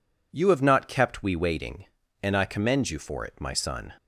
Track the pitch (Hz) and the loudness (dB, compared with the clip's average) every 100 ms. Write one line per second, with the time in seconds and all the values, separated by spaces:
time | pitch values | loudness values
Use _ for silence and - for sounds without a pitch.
0 | _ _ _ 127 190 156 139 135 - - | _ _ _ 0 4 4 6 4 2 0
1 | 123 - 101 85 85 78 64 65 - _ | 0 2 -2 0 0 -2 -6 -12 -18 _
2 | _ _ 101 98 95 101 110 139 120 76 | _ _ 0 0 0 -2 0 0 -2 -6
3 | - 67 55 _ 67 67 80 60 50 - | -8 -10 -10 _ -6 -4 -6 -8 -12 -18